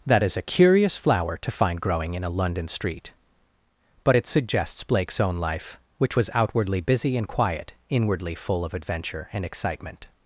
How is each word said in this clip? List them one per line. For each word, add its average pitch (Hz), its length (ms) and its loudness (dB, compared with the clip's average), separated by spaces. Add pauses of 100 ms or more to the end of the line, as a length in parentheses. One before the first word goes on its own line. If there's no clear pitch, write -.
That 120 180 6
is 95 120 0
a 95 60 -2
curious 185 560 4
flower 85 400 0
to - 140 -6
find 87 280 0
growing 82 360 -2
in 90 80 -4
a 87 60 -4
London 87 380 -2
street; - 460 -6 (920)
but 123 140 6
it 120 100 4
suggests - 580 0
Blake's 95 360 0
own 92 180 2
life, 80 400 -6 (200)
which - 200 2
was 117 200 2
outwardly 104 460 0
busy 127 360 0
and 110 100 -2
quiet, 92 460 -4 (160)
inwardly 95 460 0
full 87 300 -2
of 85 100 -6
adventure 82 580 -6
and 98 120 -4
excitement. 87 600 -6 (180)